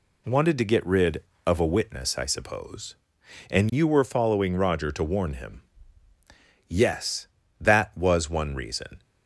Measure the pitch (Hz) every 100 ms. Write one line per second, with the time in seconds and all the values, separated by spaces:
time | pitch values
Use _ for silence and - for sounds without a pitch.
0 | _ _ - 131 160 143 104 110 85 95
1 | 87 78 _ _ - 85 82 95 - -
2 | 64 - 65 - - - - - - -
3 | _ _ _ - - 92 107 123 160 147
4 | 127 123 113 104 95 90 95 80 78 -
5 | 80 98 87 67 55 52 _ - - _
6 | _ _ _ _ _ _ _ 87 110 -
7 | - - - _ _ _ 107 107 107 -
8 | 90 87 78 82 73 67 57 - - -
9 | _ _